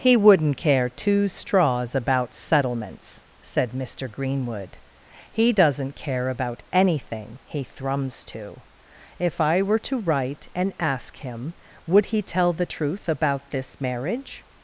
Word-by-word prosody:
"He 250 -1 +7
wouldn't 190 - +7
care 130 -4 +3
two 200 - +1
straws 130 - +1
about 130 -2 +1
settlements," 125 -7 0
said 125 - -1
Mister 130 +1 -5
Greenwood. 125 -5 -5 0.5
"He 230 +2 +4
doesn't 145 - +3
care 130 -3 -3
about 125 -2 -4
anything 140 - +1
he 145 -3 -5
thrums 135 0 -3
to. 105 -2 -11 0.6
If 175 -1 -1
I 160 +4 +4
were 205 +3 +3
to 255 +3 -3
write 145 -6 -2
and 185 +2 0
ask 140 -7 -1
him, 125 +4 -8 0.3
would 195 +4 +5
he 215 -2 0
tell 175 -1 +2
the 175 +1 -1
truth 165 +2 -4
about 140 -2 0
this 130 0 -5
marriage?" 135 - -4
140 Hz, 140 wpm, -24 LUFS, 130-180 Hz, 0.6 s, He